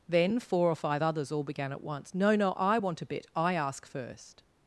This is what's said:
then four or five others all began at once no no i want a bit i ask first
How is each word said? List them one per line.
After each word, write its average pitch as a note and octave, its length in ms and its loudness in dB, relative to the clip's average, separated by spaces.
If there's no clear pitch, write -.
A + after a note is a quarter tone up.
then F3 320 2
four F3 300 2
or E3 60 2
five D3 280 0
others D#3 300 0
all D3+ 120 -2
began C#3 280 -6
at - 100 -10
once C#3+ 320 -10
no G3+ 220 4
no G3+ 180 2
i G3 240 2
want F#3+ 260 -2
a C#3+ 40 -8
bit - 280 -6
i E3+ 200 0
ask C#3+ 320 -4
first - 560 -12